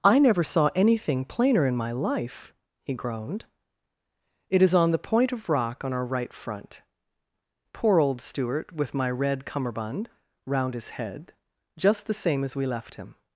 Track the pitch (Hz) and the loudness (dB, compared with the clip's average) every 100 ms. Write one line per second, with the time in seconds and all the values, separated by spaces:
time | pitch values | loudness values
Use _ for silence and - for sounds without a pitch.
0 | 196 262 277 185 160 170 151 180 214 226 | 6 6 4 4 2 2 2 4 2 2
1 | - 131 131 - 262 220 135 123 117 120 | 0 -2 -4 0 2 4 2 0 -2 -2
2 | 190 269 123 - - _ _ _ - 123 | -2 -2 -6 -10 -20 _ _ _ -8 -6
3 | 123 113 110 202 - _ _ _ _ _ | -6 -6 -8 -10 -10 _ _ _ _ _
4 | _ _ _ _ _ 190 185 180 170 165 | _ _ _ _ _ 4 6 6 4 2
5 | - 226 247 240 - 143 117 120 131 127 | 2 2 2 0 0 0 0 -4 -4 -2
6 | 123 127 123 - - 104 - - _ _ | -2 -4 -4 -10 -10 -10 -10 -20 _ _
7 | _ _ _ _ _ _ _ - 226 180 | _ _ _ _ _ _ _ -2 4 4
8 | 143 127 - - 123 143 - 160 139 135 | 4 0 -6 -4 -2 -4 -6 -4 -4 0
9 | 127 127 139 135 - 143 127 113 110 143 | -2 0 -2 -2 -4 -4 -4 -4 -6 -6
10 | 233 _ _ _ - 135 131 120 - - | -8 _ _ _ -4 -2 -2 -4 -10 -8
11 | 110 95 170 _ _ _ _ - 190 220 | -8 -8 -16 _ _ _ _ 0 0 0
12 | - 208 175 139 135 139 135 120 - - | -4 -2 0 0 -2 -4 -4 -4 -8 -14
13 | 95 - _ | -16 -18 _